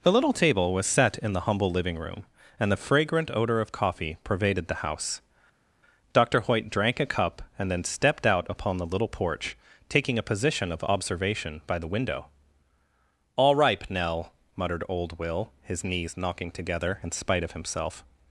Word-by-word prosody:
The 175 - +8
little 265 +5 +5
table 100 - +4
was 95 +1 +1
set - - +5
in 110 -2 -3
the 90 +3 -3
humble 100 -2 +2
living 90 -1 -1
room, 80 -1 -9 0.3
and 100 - +2
the 100 - +3
fragrant 155 +8 +2
odor 115 +1 +2
of 110 - -5
coffee 80 0 -2
pervaded 100 -3 0
the - - -4
house. - - -3 0.9
Doctor 120 0 +5
Hoyt 110 -3 +1
drank 110 +4 +2
a - - +2
cup - - -1
and 100 -1 -3
then 90 -1 -2
stepped - - +2
out - - +5
upon 90 - -3
the 90 - -4
little 95 +6 -1
porch, - - -4 0.3
taking 135 -4 +3
a 105 - -1
position 110 - 0
of 80 - -7
observation 95 -4 -1
by 90 - 0
the 80 -1 -9
window. - - -2 1.1
"All 140 +2 +7
ripe, 145 -1 +4
Nell," 85 -3 -2 0.2
muttered 90 -2 -3
old 85 -3 -5
Will, 85 0 -4
his 90 +1 -6
knees 90 -2 -3
knocking 90 -1 -4
together, 90 +1 -3
in 85 - -7
spite 90 -1 0
of 85 - -6
himself. - - -6
95 Hz, 175 wpm, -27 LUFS, 85-110 Hz, 1.1 s, The